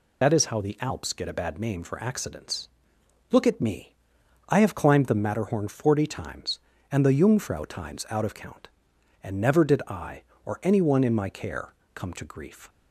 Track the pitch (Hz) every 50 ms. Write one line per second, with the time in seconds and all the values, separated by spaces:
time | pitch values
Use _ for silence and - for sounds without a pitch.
0 | _ _ _ _ 127 147 165 156 - - 117 110 101 101 104 - 123 127 87 -
1 | - - - - 90 76 76 - 87 85 78 90 110 117 101 85 85 - - -
2 | 113 123 135 - - - - - - - - - - _ _ _ _ _ _ _
3 | _ _ _ _ _ _ - 254 247 247 - - 127 110 87 - - - _ _
4 | _ _ _ _ _ _ _ _ _ - - 190 220 185 - - - 147 143 143
5 | 135 - 120 104 104 107 107 113 104 - 117 107 104 101 - - - 151 151 147
6 | 151 151 - - 95 - - - - - - - _ _ _ _ _ _ - 139
7 | 139 135 135 139 175 214 214 208 - - 95 78 78 - - - 82 73 73 71
8 | - - 110 110 110 101 - - - - - - - - _ _ _ _ _ _
9 | _ _ _ _ - - 95 98 104 131 143 170 160 139 143 123 - - 101 98
10 | 95 - - - _ _ _ _ _ - 104 - - 175 208 196 175 151 139 131
11 | 131 120 113 107 98 95 - - - 98 73 - - - _ _ _ _ _ -
12 | - 90 - - 76 76 - 80 73 65 - - - - _ _ _ _